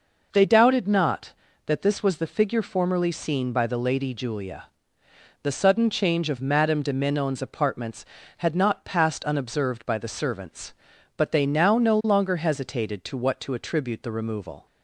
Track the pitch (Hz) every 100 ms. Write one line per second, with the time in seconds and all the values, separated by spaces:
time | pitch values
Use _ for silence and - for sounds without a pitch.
0 | _ _ _ 202 196 220 240 262 185 208
1 | 156 101 - _ _ _ - 151 196 208
2 | 202 165 160 - 208 233 - 185 180 180
3 | 175 165 - 139 127 120 120 120 127 131
4 | 135 117 123 107 95 76 - _ _ _
5 | _ - - _ 143 - 196 196 233 -
6 | 185 170 156 131 135 147 156 156 143 135
7 | 139 143 139 135 135 - 143 - 113 -
8 | - - - _ 170 160 202 - - 180
9 | 160 - - 151 123 151 131 117 - 110
10 | 113 - 143 95 92 - - - _ _
11 | _ - 151 151 139 147 180 233 226 214
12 | 220 202 185 175 165 139 131 127 107 104
13 | - 131 123 - - 123 - 160 127 110
14 | 123 110 113 107 87 76 _ _